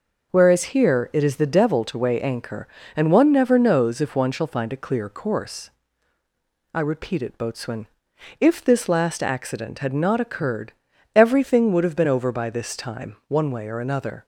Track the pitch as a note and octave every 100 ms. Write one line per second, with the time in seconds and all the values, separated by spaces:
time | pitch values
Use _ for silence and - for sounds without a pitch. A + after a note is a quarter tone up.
0 | _ _ _ F3+ F3+ F3+ - C4+ A3 B2+
1 | A#2 D#3 C#3+ C3 D3 E3+ A#3 C3+ A2 A#2
2 | B2 A#2+ C#3 B2 - G#2+ - - - -
3 | D#3 F#3 D4 C#4 B3+ B3 A#3+ D3+ A#2 A#2+
4 | D3 C3+ C3 - D#3+ B2+ A2+ C3+ - B2+
5 | G#2 - G#3 F3 - - - _ _ _
6 | _ _ _ _ _ _ _ E3 D3+ D#3
7 | - E3 A#2 _ A#2 - - A2+ A2 _
8 | _ _ - - D4 - - A#3+ - E3
9 | E3+ - C3 B2+ - A2+ A2+ - C3+ C#3
10 | F3 A#3 A#3+ - C#3+ A2 A2+ _ _ _
11 | _ G#3 A3+ C4+ C4 A#3+ A3+ F3 F3 D3+
12 | D#3 C3 B2 A#2+ A#2 A#2 - - - A2+
13 | A2+ G2+ _ D3 D3+ A#2+ G#2+ A2+ B2 C#3
14 | A2+ A#2